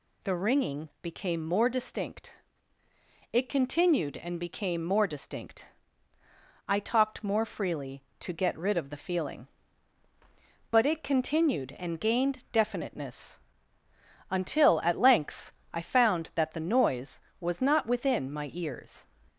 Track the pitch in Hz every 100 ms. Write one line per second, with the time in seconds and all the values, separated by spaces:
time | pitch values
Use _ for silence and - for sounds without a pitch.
0 | _ _ - 180 202 277 190 139 156 _
1 | 170 165 185 165 160 185 240 247 - 226
2 | 143 - - - _ _ _ _ _ _
3 | _ _ _ 233 262 277 254 320 359 269
4 | 147 - 175 175 170 - 196 170 170 202
5 | 196 151 - 131 95 - - _ _ _
6 | _ _ _ - - _ - 202 202 226
7 | 214 - 202 208 220 - 185 160 135 139
8 | _ _ - 165 185 - 185 180 139 143
9 | - 175 143 - 131 _ _ _ _ _
10 | _ _ - _ _ _ _ 226 247 320
11 | - 269 254 311 330 170 131 - 175 165
12 | 220 240 269 262 - 226 214 190 139 -
13 | 135 - - - _ _ _ _ _ _
14 | _ - - 190 185 302 277 165 170 175
15 | 247 202 147 - - _ _ 170 - 254
16 | 233 175 160 - 156 160 160 247 202 123
17 | 135 - _ _ 175 - 262 302 214 240
18 | 269 226 131 147 147 165 160 123 - -
19 | - _ -